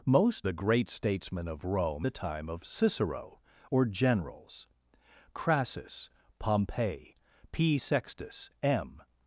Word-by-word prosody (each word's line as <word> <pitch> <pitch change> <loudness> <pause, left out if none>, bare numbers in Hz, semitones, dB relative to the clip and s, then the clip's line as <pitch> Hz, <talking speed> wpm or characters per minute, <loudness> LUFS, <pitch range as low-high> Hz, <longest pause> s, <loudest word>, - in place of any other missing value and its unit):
Most 185 - +5
the 95 -2 0
great 110 +7 +3
statesmen 95 -4 -3
of 80 0 -8
Rome 90 - 0
the 130 - +1
time 75 -8 -6
of 85 +2 -8
Cicero 145 - 0 0.3
or 130 0 +5
generals. 105 - 0 0.7
Crassus, - - -1 0.3
Pompey, 105 -2 -1 0.4
P. 160 -2 +3
Sextus, 140 - -2
M. - - 0
100 Hz, 110 wpm, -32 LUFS, 85-130 Hz, 0.7 s, Most